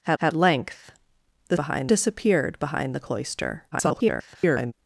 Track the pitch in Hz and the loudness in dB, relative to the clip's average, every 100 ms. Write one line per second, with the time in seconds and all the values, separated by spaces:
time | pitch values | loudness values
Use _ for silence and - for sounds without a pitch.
0 | - 151 160 156 180 139 - - - _ | 0 2 2 4 4 2 -2 -12 -20 _
1 | _ _ _ _ _ 175 143 139 131 214 | _ _ _ _ _ -2 0 -4 2 2
2 | 226 - 220 175 127 - 143 139 135 131 | 2 0 2 2 0 -4 -4 -4 -4 -6
3 | - 110 - - - - _ - - - | -6 -6 -6 -6 -6 -8 _ -2 -2 2
4 | 226 62 - - 175 127 120 - | 0 0 -8 0 2 2 -2 -8